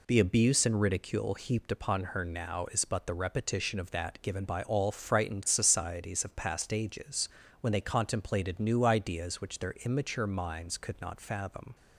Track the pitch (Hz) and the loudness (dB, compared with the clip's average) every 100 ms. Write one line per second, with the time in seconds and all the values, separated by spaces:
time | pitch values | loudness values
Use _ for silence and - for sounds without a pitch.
0 | - 123 92 113 117 139 - 107 101 92 | 6 6 8 8 6 6 4 4 4 2
1 | - 104 104 98 - 117 - - - 95 | 0 -2 -2 -4 -2 -2 0 -4 0 -2
2 | 92 98 87 85 85 87 87 - - 95 | -2 -4 -4 -6 -4 -4 -2 -2 0 -2
3 | - 85 90 - - 98 - 101 87 87 | -2 -4 -2 -2 -2 -2 -2 -4 -4 -4
4 | 85 - - 95 92 87 - 107 101 - | -6 -6 -6 -4 -4 -4 0 0 0 -2
5 | - 110 107 98 - - 98 - 85 87 | 2 2 2 -2 0 4 4 4 2 -6
6 | 90 92 - - - 82 - 110 107 - | -4 -4 -4 -4 -4 -4 -2 -2 -2 -8
7 | - - - - - - 120 104 - 123 | -8 -6 -6 -8 -20 -4 0 0 2 0
8 | 110 110 - 104 92 85 110 120 120 110 | 2 -2 0 0 0 0 2 4 6 4
9 | 101 85 87 - 98 - 90 - 120 135 | 2 -6 -6 -8 -8 -6 -6 -4 -2 -2
10 | 139 - 104 95 87 80 85 - - 98 | -2 -2 -2 -2 -4 -6 -8 -8 -8 -8
11 | 90 87 - 104 98 - - 120 _ | -8 -10 -6 -4 -4 -8 -14 -18 _